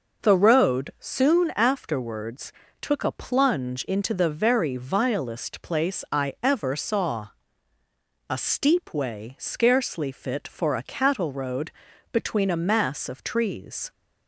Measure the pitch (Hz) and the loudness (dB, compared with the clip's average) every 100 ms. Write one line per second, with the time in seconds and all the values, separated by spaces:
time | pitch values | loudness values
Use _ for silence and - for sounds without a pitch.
0 | _ _ 220 190 208 262 175 127 139 _ | _ _ 4 6 8 8 6 2 -4 _
1 | - - 269 349 339 - 240 277 - 135 | -12 2 4 4 2 2 0 0 -2 -4
2 | 117 110 110 120 - _ _ _ - 294 | -2 -4 -6 -8 -16 _ _ _ -4 -2
3 | - - - 254 269 160 123 127 - 190 | -2 -4 -2 2 2 2 -2 -4 -2 -2
4 | - 185 170 151 214 247 156 127 127 190 | -2 0 0 2 2 2 0 -4 -2 0
5 | 247 208 123 117 - - - 160 170 - | 2 0 -2 -6 -10 -14 -4 0 0 -4
6 | - 147 143 - 262 269 131 143 - 208 | -4 -2 -2 0 0 0 -2 -4 -2 -2
7 | 175 113 104 _ _ _ _ _ _ _ | 0 -2 -6 _ _ _ _ _ _ _
8 | _ _ _ 131 - - 277 349 - 151 | _ _ _ -4 -4 0 2 2 0 -4
9 | 127 107 113 - - - 233 262 - - | -4 -6 -12 -12 -12 2 4 4 0 -4
10 | 139 - 135 123 - - 156 120 - - | -4 -4 -4 -4 -6 -2 0 0 -4 0
11 | 269 269 160 135 131 127 160 - - - | 0 2 -2 -2 -4 -4 -4 -10 -20 -20
12 | _ 233 - 214 196 170 175 220 147 147 | _ -4 0 0 0 0 0 0 0 -4
13 | - - - 233 220 110 101 - - _ | -10 -8 -4 -2 -2 -6 -10 -12 -12 _
14 | _ _ | _ _